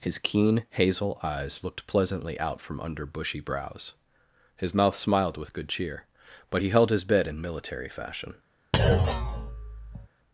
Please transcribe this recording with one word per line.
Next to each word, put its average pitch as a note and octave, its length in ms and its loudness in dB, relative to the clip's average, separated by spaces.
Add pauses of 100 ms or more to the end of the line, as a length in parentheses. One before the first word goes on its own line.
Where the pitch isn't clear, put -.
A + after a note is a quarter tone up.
His F2+ 160 -2
keen A2 540 4
hazel F#2+ 500 2
eyes D2 420 -4
looked - 220 -8
pleasantly F2+ 540 0
out D2+ 220 -4
from - 180 -10
under D2+ 260 -6
bushy D2+ 360 -8
brows. - 540 -8 (600)
His F2+ 180 -4
mouth G2+ 220 6
smiled G2 420 2
with D2+ 160 -10
good D2+ 140 -8
cheer; D#2 380 -6 (440)
but F#2 140 2
he G2 80 2
held A2+ 220 6
his G2+ 140 2
bed G2 220 4
in D2+ 140 -6
military D2+ 480 -6
fashion. - 460 -10 (2000)